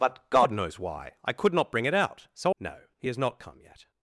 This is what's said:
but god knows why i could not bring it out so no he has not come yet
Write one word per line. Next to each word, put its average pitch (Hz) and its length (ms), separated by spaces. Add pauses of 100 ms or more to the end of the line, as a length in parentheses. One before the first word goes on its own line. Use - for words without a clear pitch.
but - 300
god 127 180
knows 101 300
why 76 320 (120)
i - 80
could 185 220
not 170 180
bring 117 140
it 147 80
out - 400
so - 280
no 78 220 (140)
he 135 120
has 120 100
not 127 220
come - 200
yet - 280 (160)